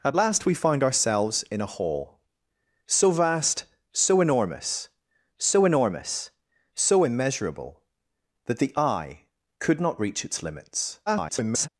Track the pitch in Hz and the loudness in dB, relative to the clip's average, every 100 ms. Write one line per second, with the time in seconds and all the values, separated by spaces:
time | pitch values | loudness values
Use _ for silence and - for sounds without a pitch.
0 | 143 160 220 208 - 175 160 143 131 127 | 2 2 2 2 0 2 2 2 2 2
1 | 113 104 107 107 - 104 101 - 87 73 | 2 2 0 -2 -6 -6 -6 -4 -4 -4
2 | 69 _ _ _ _ _ _ _ - - | -6 _ _ _ _ _ _ _ -4 2
3 | 190 170 165 165 147 - - _ _ - | 4 4 2 2 -2 -4 -10 _ _ -2
4 | 175 190 165 127 95 73 - - - _ | 2 4 4 4 0 -4 -8 -8 -10 _
5 | _ _ _ _ - 202 190 151 117 78 | _ _ _ _ 0 4 4 4 2 -2
6 | - - - _ _ _ _ - - 196 | -8 -10 -10 _ _ _ _ -4 2 4
7 | 151 120 131 131 92 71 64 - _ _ | 4 0 -2 -2 -6 -6 -14 -16 _ _
8 | _ _ _ _ - 117 135 - 147 98 | _ _ _ _ -6 -2 0 0 0 -2
9 | 71 71 _ _ _ _ - 156 170 - | -6 -14 _ _ _ _ 0 0 0 -2
10 | 104 - - - 80 76 - - - - | -4 -4 -8 -8 -8 -10 -10 -8 -8 -6
11 | - 214 78 - 110 117 - | -4 -2 -2 -4 -2 -2 -4